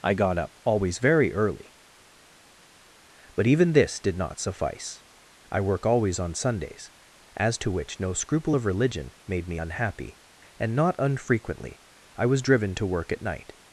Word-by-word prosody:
I 100 - +3
got 95 -3 +2
up 85 - -5
always 100 -6 +1
very 160 -2 +5
early; 105 -1 -2 1.6
but 110 - +2
even 165 +6 +6
this 150 - +5
did - - -2
not - - -5
suffice. - - -5 0.5
I - - 0
work 100 0 -1
always 110 -6 +3
on 85 -2 -4
Sundays, 110 - -4 0.4
as 110 +3 +1
to 110 - -2
which 95 - -5
no 95 -1 -3
scruple 155 - +1
of 130 -6 +1
religion 115 +5 -1
made 90 -1 -4
me 85 -1 -6
unhappy, 80 0 -5 0.4
and 115 0 -2
not 170 +5 +3
unfrequently 130 -4 -2 0.4
I 115 - +1
was 135 +2 +3
driven 125 -8 +3
to 105 - -2
work 90 -3 -3
at - - -3
night. - - -7
110 Hz, 160 wpm, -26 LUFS, 95-130 Hz, 1.6 s, even